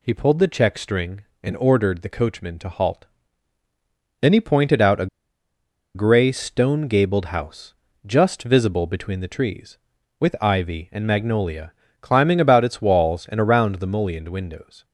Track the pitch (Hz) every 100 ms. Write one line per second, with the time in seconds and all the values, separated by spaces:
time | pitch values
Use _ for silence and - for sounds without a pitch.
0 | - 110 139 156 190 - 110 - - 95
1 | 87 98 - _ 104 - 131 131 101 87
2 | - - 117 - 87 85 90 - 92 87
3 | _ _ _ _ _ _ _ _ _ _
4 | _ _ 143 220 - 143 143 - 101 101
5 | 95 _ _ _ _ _ _ _ _ 92
6 | 104 117 127 127 - - 127 147 147 104
7 | 98 101 85 85 78 - - _ _ _
8 | 101 123 151 - 120 131 113 87 85 95
9 | - 92 90 - 123 90 - _ _ _
10 | _ _ 170 - 107 95 85 82 80 104
11 | 107 104 113 110 90 78 82 _ _ _
12 | - 127 151 175 135 120 120 - 104 92
13 | 82 85 - 110 107 120 110 95 92 104
14 | 101 82 80 92 90 82 - - _